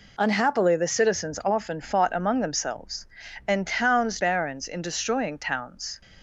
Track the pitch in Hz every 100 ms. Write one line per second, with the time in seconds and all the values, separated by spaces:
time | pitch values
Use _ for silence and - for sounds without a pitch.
0 | - - 208 208 262 277 180 165 170 -
1 | 220 190 160 151 190 214 208 160 - 196
2 | 180 175 185 254 180 147 131 113 - -
3 | - - - - - 196 190 - 247 247
4 | 226 208 180 180 151 135 - 180 170 -
5 | - 247 196 147 - 131 123 - - -
6 | - -